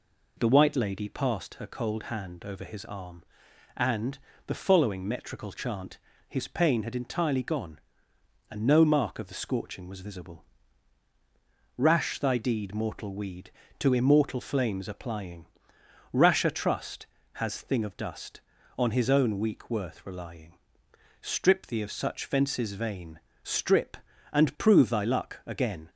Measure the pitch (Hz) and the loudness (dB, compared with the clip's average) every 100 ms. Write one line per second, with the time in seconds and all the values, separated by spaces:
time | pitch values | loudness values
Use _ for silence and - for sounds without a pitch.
0 | _ _ _ _ 117 135 151 139 104 98 | _ _ _ _ 6 6 6 2 -2 -4
1 | 104 - 135 101 - - 107 - 113 110 | -8 -4 -2 -2 -8 -14 -12 -6 -4 -4
2 | - 110 92 87 104 95 95 101 - 101 | -6 -8 -8 -10 -10 -10 -10 -10 -10 -10
3 | 90 85 _ _ _ _ _ - 127 110 | -10 -14 _ _ _ _ _ -2 -2 0
4 | 117 139 - - - - - 185 123 95 | -4 -6 -18 -20 -8 -6 4 6 6 0
5 | 95 120 - 117 104 - 127 101 92 - | -2 -4 -6 -10 -10 -8 -6 -6 -8 -14
6 | _ _ _ 135 - - 170 120 107 123 | _ _ _ -6 -6 0 2 2 0 -6
7 | 123 - 165 131 127 151 85 76 _ _ | -6 -2 0 0 -2 -4 -6 -14 _ _
8 | _ _ _ _ _ 107 113 156 156 151 | _ _ _ _ _ -2 4 6 6 4
9 | 104 - 101 - - 123 - - 90 95 | 0 -6 -8 -8 -2 -4 -4 -12 -10 -10
10 | 98 92 87 85 _ _ _ _ _ _ | -10 -10 -12 -14 _ _ _ _ _ _
11 | _ _ _ _ _ _ _ - 143 165 | _ _ _ _ _ _ _ 2 4 4
12 | - - 139 127 123 110 98 107 110 - | 0 -2 0 2 0 -2 -2 -2 -2 -2
13 | 101 98 101 90 - _ - _ 139 123 | -6 -4 -6 -8 -14 _ -20 _ 2 4
14 | 131 147 143 123 - 139 123 98 95 - | 6 6 4 -4 -2 -2 0 -2 -6 -8
15 | 127 107 92 85 82 _ _ _ _ - | -6 -6 -6 -12 -16 _ _ _ _ -20
16 | _ 127 175 156 160 - 180 113 - - | _ 4 4 4 -2 -2 -2 -2 -6 -14
17 | - _ _ - 113 - - 131 107 - | -18 _ _ -6 -6 -6 -2 -2 -2 -6
18 | 98 - - - _ _ _ - 120 117 | -8 -8 -16 -16 _ _ _ -2 0 2
19 | 117 139 123 101 110 - - 113 87 - | 4 4 4 0 -2 -4 -4 -4 -4 -10
20 | - 90 85 85 82 _ _ _ _ _ | -12 -10 -10 -14 -20 _ _ _ _ _
21 | _ _ - - 180 190 - 113 104 - | _ _ -8 2 2 2 0 -4 -4 -4
22 | 139 - - 139 135 - 110 98 113 95 | -4 -4 -2 0 2 0 -4 -4 -4 -4
23 | 85 80 _ _ - - - 185 - - | -10 -14 _ _ -6 -6 2 2 2 -14
24 | _ _ - 147 151 - 220 190 107 110 | _ _ -4 2 2 4 8 8 8 2
25 | 104 123 - - - 110 120 85 80 | 0 -2 -4 -12 -10 -2 -2 -2 -10